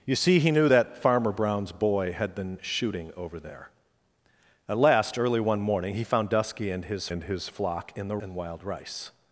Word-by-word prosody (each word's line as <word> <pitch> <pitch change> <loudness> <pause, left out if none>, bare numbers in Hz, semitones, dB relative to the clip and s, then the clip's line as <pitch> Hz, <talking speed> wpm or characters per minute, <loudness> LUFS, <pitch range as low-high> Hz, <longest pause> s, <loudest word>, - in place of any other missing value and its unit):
You 130 - +1
see, 180 +6 +6
he 160 0 +4
knew 155 -1 +5
that 120 -2 +5
Farmer 125 -3 +3
Brown's 100 -3 -2
boy 100 -1 0
had 100 -1 -4
been 95 -2 -7
shooting 90 -9 -3
over 85 -2 -10
there. 75 -1 -16 1.0
At 105 +2 -3
last, 125 -5 +5
early 120 -1 +2
one 110 -1 +1
morning, 100 -1 -2
he 115 - -3
found 105 -1 0
Dusky 110 -1 -1
and 90 -1 -6
his 100 -3 -5
and 85 -1 -7
his 90 -3 -5
flock 85 -1 -5
in 100 -1 -7
the 105 +1 -4
and 95 -3 -11
wild 85 -2 -9
rice. - - -9
105 Hz, 200 wpm, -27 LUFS, 90-115 Hz, 1.0 s, see